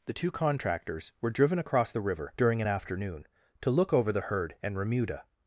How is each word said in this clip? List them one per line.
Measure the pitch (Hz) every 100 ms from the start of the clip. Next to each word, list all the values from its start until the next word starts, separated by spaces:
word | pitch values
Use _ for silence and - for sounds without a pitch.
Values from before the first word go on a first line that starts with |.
The | -
two | 117 175
contractors | - 156 139 98 85 - 80 - _
were | 117
driven | 113 143 180
across | - 131 117
the | 117
river | 101 82 73 -
during | 120 117
an | 107
afternoon | 98 - 92 101 78 - _ _ _
to | 131
look | 131 185
over | 139 107
the | 101
herd | - 101 82 -
and | 104 95
remuda. | 101 120 113 73 - _